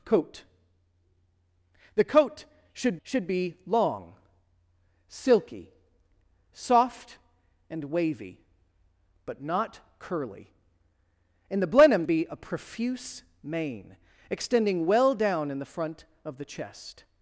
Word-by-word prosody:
COAT - - 0 1.5
The 210 - +5
coat 300 +4 +3 0.3
should 245 -9 -1
should 260 -9 -3
be 180 -2 -3
long, 105 - 0 0.9
silky, 225 - +1 0.8
soft 240 -1 +1 0.5
and 160 -2 -8
wavy, 155 - -4 0.8
but - - -11
not - - -3 0.2
curly. - - -8 1.0
In 195 - -2
the 185 - +1
Blenheim 295 - +8
be 330 0 +1
a - - -12
profuse 250 +2 -7 0.2
mane, 140 - -7 0.3
extending 205 -9 0
well 250 +8 +5
down 185 - 0
in 135 - -6
the 140 - -8
front 160 +3 -8 0.2
of 155 -4 -11
the 145 - -10
chest. - - -13
185 Hz, 105 wpm, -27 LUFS, 155-245 Hz, 1.5 s, Blenheim